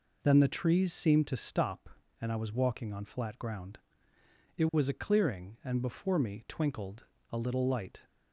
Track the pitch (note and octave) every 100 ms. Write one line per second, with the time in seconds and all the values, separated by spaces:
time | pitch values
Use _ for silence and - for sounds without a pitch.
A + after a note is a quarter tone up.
0 | _ _ D3 C#3+ C#3 - E3 F3 F#3 -
1 | D#3+ D3+ D3 B2+ - - A2+ F#2 - -
2 | _ _ A#2 A2+ A2 A2+ B2+ - A2 G2+
3 | G#2 - A2+ G#2+ A#2 G#2 F#2 - _ _
4 | _ _ _ _ _ - D#3+ D#3 C3+ -
5 | - G#3 E3+ F#2 F2+ A2 C3+ B2 B2 -
6 | F#3+ F3+ A2 G2+ - - D3+ A#2+ F#2+ G2+
7 | _ _ _ A#2 A#2 B2+ B2+ B2+ F#2+ -
8 | _ _ _